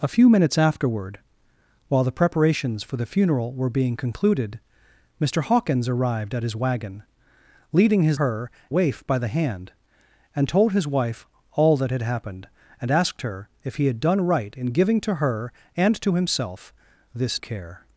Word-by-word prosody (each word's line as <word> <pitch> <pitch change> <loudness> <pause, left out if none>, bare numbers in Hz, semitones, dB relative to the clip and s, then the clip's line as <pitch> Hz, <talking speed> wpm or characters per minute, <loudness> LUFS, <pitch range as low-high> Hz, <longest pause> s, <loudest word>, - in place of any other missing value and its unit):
A - - +2
few 240 - +7
minutes 180 -9 +5
afterward, 115 -11 0 0.7
while 130 -2 +3
the 130 - -1
preparations 155 -8 +1
for 105 +6 -7
the 120 - -3
funeral 135 - +1
were 130 -1 -2
being 125 -1 0
concluded, 120 - -1 0.6
Mister 150 +2 0
Hawkins 155 - +1
arrived 120 -4 -2
at 120 - -2
his 115 -1 -4
wagon 110 -4 -4 0.7
leading 205 +3 +5
his 155 -3 +2
her 125 -4 -2 0.2
waif 165 -2 0
by 135 -2 +1
the 120 -1 -3
hand, 110 - -3 0.6
and 140 -1 +1
told 210 +5 +4
his 195 -6 0
wife 125 -5 -2 0.3
all 155 +1 +6
that 135 -2 -2
had 130 0 -2
happened, 110 -5 -6 0.3
and 125 -1 -5
asked 165 +4 +2
her 105 -6 -8
if 135 -1 -7
he 145 - 0
had 125 -5 0
done 180 +5 +2
right 120 - -1
in 125 -1 -4
giving 190 - +3
to 210 -2 -2
her 125 -6 -2 0.2
and 200 +5 +3
to 200 -3 0
himself 170 - -2 0.4
this 125 0 -2
care? 90 -5 -9
130 Hz, 170 wpm, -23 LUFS, 115-165 Hz, 0.7 s, few